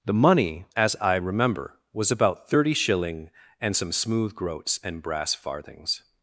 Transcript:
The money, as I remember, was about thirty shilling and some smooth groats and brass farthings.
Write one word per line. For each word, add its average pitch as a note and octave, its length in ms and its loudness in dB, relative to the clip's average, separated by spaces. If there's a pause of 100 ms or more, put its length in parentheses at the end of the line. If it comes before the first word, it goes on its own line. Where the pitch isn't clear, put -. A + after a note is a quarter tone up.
The G#2 100 -2
money, G#2+ 520 4 (100)
as A2 240 2
I F#2+ 160 2
remember, F#2+ 640 -2 (160)
was G#2+ 180 -2
about G#2 380 0
thirty D3+ 240 4
shilling E2+ 560 -2 (300)
and G#2 180 -2
some F2 160 -2
smooth A2 420 -2
groats E2+ 480 -6
and E2 220 -8
brass D#2 320 -4
farthings. C#2+ 680 -10 (200)